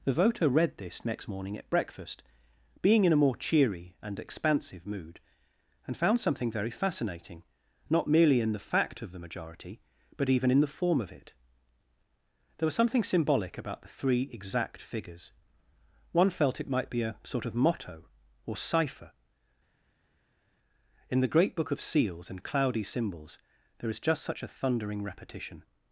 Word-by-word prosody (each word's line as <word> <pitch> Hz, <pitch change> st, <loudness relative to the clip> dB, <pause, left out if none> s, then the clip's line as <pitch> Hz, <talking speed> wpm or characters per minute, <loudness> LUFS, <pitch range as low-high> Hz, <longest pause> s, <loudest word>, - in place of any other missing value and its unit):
The 135 Hz, -, +1 dB
voter 180 Hz, -, +4 dB
read 155 Hz, +5 st, +3 dB
this 90 Hz, +1 st, -8 dB
next 115 Hz, -1 st, -4 dB
morning 95 Hz, 0 st, -6 dB
at -, -, -13 dB
breakfast, -, -, -2 dB, 0.6 s
being 210 Hz, +1 st, +6 dB
in 175 Hz, -, +6 dB
a 155 Hz, -, +6 dB
more 140 Hz, -4 st, +5 dB
cheery 95 Hz, -, +1 dB
and 105 Hz, -2 st, -7 dB
expansive 140 Hz, -, -1 dB
mood, 90 Hz, -5 st, -8 dB, 0.7 s
and -, -, -6 dB
found 215 Hz, +8 st, +3 dB
something 125 Hz, -4 st, 0 dB
very 110 Hz, 0 st, -2 dB
fascinating 90 Hz, -, -4 dB, 0.5 s
not 165 Hz, -, +4 dB
merely 150 Hz, -4 st, +6 dB
in 110 Hz, -1 st, +1 dB
the 105 Hz, -, -3 dB
fact -, -, 0 dB
of -, -, -8 dB
the 90 Hz, -, -12 dB
majority, 85 Hz, -1 st, -11 dB, 0.4 s
but 140 Hz, -1 st, -1 dB
even 130 Hz, -1 st, +4 dB
in 135 Hz, -, +6 dB
the 150 Hz, -, +5 dB
form 165 Hz, -2 st, +1 dB
of 95 Hz, -, -9 dB
it. -, -, -18 dB, 1.2 s
There 160 Hz, -, +1 dB
was -, -, 0 dB
something 230 Hz, 0 st, +3 dB
symbolic 145 Hz, -, +2 dB
about -, -, -7 dB
the -, -, -19 dB
three 130 Hz, 0 st, 0 dB
exact 100 Hz, -4 st, -3 dB
figures; 85 Hz, 0 st, -9 dB, 0.8 s
one 180 Hz, +3 st, +5 dB
felt 145 Hz, -7 st, 0 dB
it -, -, -10 dB
might 130 Hz, -1 st, -1 dB
be 120 Hz, -1 st, 0 dB
a 110 Hz, -1 st, -3 dB
sort -, -, -4 dB
of -, -, -4 dB
motto 80 Hz, 0 st, 0 dB, 0.4 s
or -, -, -5 dB
cipher. 165 Hz, -4 st, -1 dB, 2.0 s
In 130 Hz, -, +3 dB
the 130 Hz, +2 st, +1 dB
great 170 Hz, +5 st, +5 dB
book 160 Hz, -2 st, -2 dB
of 140 Hz, -, -2 dB
seals 95 Hz, -, 0 dB
and 95 Hz, 0 st, -9 dB
cloudy 130 Hz, -4 st, 0 dB
symbols 100 Hz, -8 st, -5 dB, 0.4 s
there 115 Hz, -, -2 dB
is 110 Hz, -, -3 dB
just 160 Hz, -1 st, +1 dB
such -, -, -4 dB
a -, -, -6 dB
thundering 105 Hz, -6 st, -2 dB
repetition. 100 Hz, -2 st, -10 dB
125 Hz, 165 wpm, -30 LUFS, 100-155 Hz, 2.0 s, being